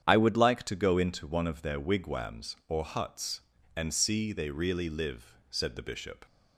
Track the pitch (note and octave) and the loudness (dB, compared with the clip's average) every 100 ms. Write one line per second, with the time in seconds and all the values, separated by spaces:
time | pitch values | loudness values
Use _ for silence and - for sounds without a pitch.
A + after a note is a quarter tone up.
0 | - G#2 A2+ G#2+ A#2 B2 - F#2+ G2 F2+ | 6 6 6 8 6 6 -6 0 4 4
1 | F2+ F2 D2+ E2+ E2+ D2+ D#2 C#2+ D2 G2+ | 2 -2 -4 -2 -2 -4 -6 -4 0 -2
2 | D#2+ C2 A1 A1+ A#1 - _ D#2+ D#2 A#2+ | -2 -6 -6 -10 -14 -14 _ -4 -4 -6
3 | - - - - _ _ _ - D#2+ - | -8 -8 -8 -8 _ _ _ -4 -4 0
4 | - G#2+ A2 F2+ D2+ C#2+ F2 F2 F2 D#2 | 0 0 -2 -4 -4 -2 0 0 -2 -2
5 | D#2 A#1+ - - _ - D#2 A#1 - A#1+ | -4 -6 -16 -20 _ -6 -6 -6 -10 -10
6 | - - - _ _ | -12 -14 -20 _ _